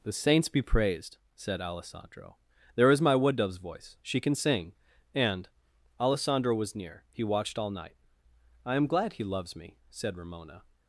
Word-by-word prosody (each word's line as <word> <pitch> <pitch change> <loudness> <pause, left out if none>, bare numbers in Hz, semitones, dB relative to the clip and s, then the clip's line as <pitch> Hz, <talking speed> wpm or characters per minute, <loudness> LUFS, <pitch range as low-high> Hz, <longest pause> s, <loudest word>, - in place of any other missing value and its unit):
"The 105 - -6
saints 150 +9 +4
be 145 - +1
praised," 110 -6 -1 0.2
said 95 -3 -5
Alessandro. 85 0 -12 0.4
"There 125 +2 +8
is 140 +2 +7
my 145 -5 +6
wood 135 +1 +4
dove's 100 -6 -1
voice. 90 -2 -15
She 130 - -2
can 145 +3 +1
sing!" 120 - 0 0.4
And, 100 -8 +1 0.5
"Alessandro 130 -1 +2
was 110 0 -4
near. 90 -5 -11
He 115 - -5
watched 105 +1 -2
all 105 -2 -3
night. 90 -9 -11 0.7
I 125 - -1
am 145 +1 +3
glad 185 +7 0
he 115 - -6
loves 95 -2 -6
me," 80 -5 -17
said 60 +7 -6
Ramona. 85 -3 -15
110 Hz, 170 wpm, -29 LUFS, 90-135 Hz, 0.7 s, There